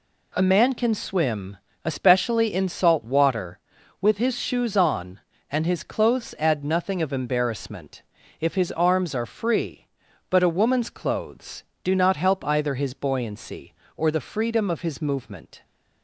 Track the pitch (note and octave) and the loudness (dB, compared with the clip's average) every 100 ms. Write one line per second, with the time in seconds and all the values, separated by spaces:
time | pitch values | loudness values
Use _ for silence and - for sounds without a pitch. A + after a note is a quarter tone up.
0 | _ _ _ - F#3 F#3+ B3+ B3+ A#3 G#3+ | _ _ _ 0 2 4 2 2 0 -2
1 | - F#3+ C3+ G#2+ F#2+ G2+ _ _ - - | -2 0 0 0 -6 -12 _ _ -8 2
2 | - F#3 - A#3 A3+ F#3 F#3+ - E3+ D#3+ | 4 4 4 0 0 0 -2 2 2 2
3 | A2+ C3+ C#3 A#2+ F2 F#2 _ _ _ _ | 2 4 4 2 -6 -10 _ _ _ _
4 | G3+ G#3 B3+ A#3+ - B3 A#3+ G3 D#3 G#2 | 0 2 -2 -2 -4 -2 0 2 2 0
5 | F2+ F#2 _ _ _ D3+ D#3+ F3+ - - | -6 -14 _ _ _ -2 0 -2 -4 0
6 | A3 B3 - - D#3+ D3+ C#3+ E3 - F#3 | 2 2 -4 -2 0 0 0 -2 -2 -2
7 | D3+ C3+ B2 B2 B2 G#2+ - G2 D2+ - | -2 -2 -2 0 0 -4 -8 -10 -12 -20
8 | _ _ - _ D#3+ F#3+ F3 - F3 F#3 | _ _ -20 _ -2 0 -2 0 2 2
9 | F3 B2+ A#2+ - A3+ G#3+ G2+ D2+ _ _ | 0 -2 -6 -4 0 0 -2 -10 _ _
10 | _ _ _ F#3 F3 E3 A#3 B3+ A#3 - | _ _ _ 2 2 2 2 2 -2 -4
11 | D3+ G#2+ D#2+ C2+ - - _ _ - F#3 | -2 -2 -4 -14 -16 -18 _ _ 0 2
12 | F#3 D#3+ F#3 F#3+ D3+ D3+ D3 B2+ C#3 A#2+ | 2 2 0 0 0 0 0 -2 -4 -2
13 | C#3 C3 A#2 G2+ - F2+ C#2 _ _ - | -2 0 -2 -8 -10 -12 -12 _ _ -2
14 | D#3+ D3+ - G#3 A3+ A3 G3+ E3 E3+ C#3 | 0 0 -4 -4 0 0 0 -2 -4 -2
15 | D3 C#3 - F#2 - - _ _ _ _ | -2 -2 -4 -14 -14 -20 _ _ _ _